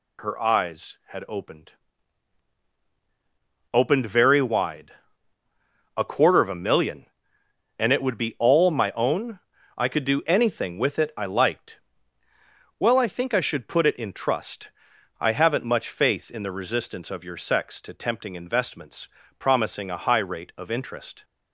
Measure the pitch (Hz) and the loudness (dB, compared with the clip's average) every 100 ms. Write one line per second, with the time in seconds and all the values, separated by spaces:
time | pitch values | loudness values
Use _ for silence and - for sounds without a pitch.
0 | _ - 104 - 113 110 90 80 - - | _ -8 -8 -2 2 2 2 -8 -16 -20
1 | _ 95 95 104 - 78 - _ _ _ | _ -12 -8 -8 -8 -18 -20 _ _ _
2 | _ _ _ _ _ _ _ _ _ _ | _ _ _ _ _ _ _ _ _ _
3 | _ _ _ _ _ _ _ 120 123 139 | _ _ _ _ _ _ _ 2 4 2
4 | 113 113 127 143 127 107 87 78 76 - | 4 4 6 4 4 0 0 -6 -20 -20
5 | _ _ _ _ _ _ _ _ _ - | _ _ _ _ _ _ _ _ _ -6
6 | 113 - 160 180 98 90 92 151 120 73 | -6 4 6 6 2 -2 0 2 0 -6
7 | - _ _ _ _ _ _ - 113 135 | -18 _ _ _ _ _ _ -4 0 2
8 | 135 110 113 - 120 147 180 147 101 117 | 0 -4 -8 0 4 6 4 2 -2 0
9 | 120 170 240 196 _ _ _ - 127 151 | 0 0 -4 -12 _ _ _ -4 -2 -2
10 | 135 139 151 190 233 - 95 87 131 - | 0 -2 2 2 2 0 -6 -2 -2 0
11 | 151 - 98 101 123 82 - - _ _ | -4 -4 -4 2 2 0 -18 -20 _ _
12 | _ _ _ _ _ _ _ _ 208 254 | _ _ _ _ _ _ _ _ 2 4
13 | 240 - 254 202 - 143 - - 147 - | 2 -2 0 0 0 -4 -2 2 2 0
14 | 107 - - 82 - - - _ _ _ | -8 -4 -2 -2 -4 -16 -20 _ _ _
15 | _ _ 113 113 165 147 117 117 - - | _ _ -2 4 2 2 0 -2 -2 0
16 | 135 98 - 120 101 92 90 117 - 95 | 0 0 -6 -8 -6 -6 -4 -4 -4 -10
17 | 85 92 87 87 - 117 - - - 90 | -8 -10 -10 -12 -2 -2 -2 -14 -14 -8
18 | 120 113 104 90 87 120 123 - 78 - | -6 -6 -8 -10 -4 -2 -2 -12 -16 -16
19 | - _ _ _ 135 131 110 - 95 87 | -16 _ _ _ 0 2 2 -4 -6 -4
20 | - 120 95 85 80 - 90 120 131 73 | 0 0 0 -8 -10 -14 -6 -6 -6 -14
21 | - - _ _ _ | -14 -20 _ _ _